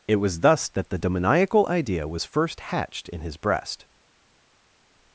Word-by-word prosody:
It 105 0 +4
was 100 -4 -1
thus 155 - +5
that 95 - -5
the 95 - -3
demoniacal 125 - +3
idea 100 - -2
was 80 +1 -4
first 155 +1 -2
hatched - - -6
in 85 -2 -11
his 80 -3 -9
breast. - - -3
95 Hz, 150 wpm, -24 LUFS, -, -, thus